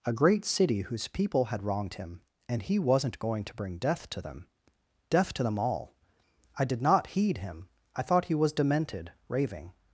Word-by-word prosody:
A 120 - -1
great 175 - +5
city 190 - +3
whose 110 +2 -5
people 185 -10 +1
had 110 -3 -5
wronged 100 -2 -3
him; 85 0 -12 0.3
and 120 -2 -2
he 200 +2 +1
wasn't 135 - +2
going 110 -2 -2
to - - -11
bring 95 -4 -7
death - - -1
to - - -6
them. - - -13 0.6
Death 180 +4 +3
to 130 - -1
them 105 -3 -1
all! - - -2 0.6
I 135 - +3
did 130 -2 -2
not 180 +6 +5
heed 195 -1 +1
him. 90 -2 -11 0.3
I 130 - -1
thought 180 +5 +3
he 165 - -1
was 155 -1 +3
demented, 145 - 0 0.2
raving...." 120 -9 -3
130 Hz, 195 wpm, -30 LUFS, 105-160 Hz, 0.6 s, great